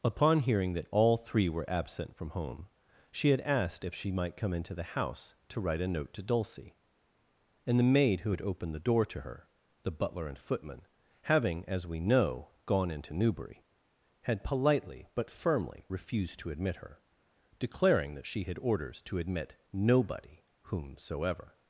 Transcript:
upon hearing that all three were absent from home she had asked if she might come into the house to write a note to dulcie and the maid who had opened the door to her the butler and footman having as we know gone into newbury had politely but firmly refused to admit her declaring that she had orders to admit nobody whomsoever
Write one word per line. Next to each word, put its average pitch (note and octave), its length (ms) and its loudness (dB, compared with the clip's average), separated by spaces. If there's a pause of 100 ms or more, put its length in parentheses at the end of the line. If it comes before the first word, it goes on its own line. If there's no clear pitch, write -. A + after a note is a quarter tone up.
upon D#3 360 4
hearing G2+ 340 2
that E2 160 -4
all A2+ 260 6
three G#2+ 320 2
were D#2+ 220 -2
absent E2+ 460 -4
from D#2+ 160 -8
home D#2+ 380 -6 (420)
she - 180 2
had C3+ 120 4
asked A#2+ 440 0
if F2 80 -6
she - 180 -4
might F2+ 260 -2
come G#2 140 -2
into E2+ 220 -4
the E2+ 240 -8
house - 380 -6 (140)
to - 100 -6
write E2+ 220 0
a F2+ 60 0
note D#2+ 260 -2
to - 100 -12
dulcie A2+ 540 -4 (920)
and B2 100 4
the B2 140 6
maid C3 300 4
who G#2+ 100 -2
had F#2 120 0
opened F2+ 320 -4
the D#2 60 -6
door A#2 280 4
to - 140 -10
her B1+ 280 -14 (340)
the - 80 -4
butler E2 360 -4
and C#2 120 -10
footman D2 440 -6 (400)
having A2+ 420 0
as F#2 200 -4
we E2 140 -6
know F2 500 2 (160)
gone F#2+ 260 2
into D2 220 -8
newbury E2+ 500 -2 (580)
had A2 220 -4
politely C3 720 -2
but A#2 160 -4
firmly A2+ 560 -2
refused F#2 520 -4
to E2+ 100 -8
admit F2 280 -2
her - 220 -18 (600)
declaring G#2+ 560 2
that C#2 100 -12
she - 180 -4
had F2+ 140 -4
orders E2 440 -2
to - 160 -6
admit E2+ 380 -4 (160)
nobody G#2+ 720 2 (200)
whomsoever D2+ 920 -6 (140)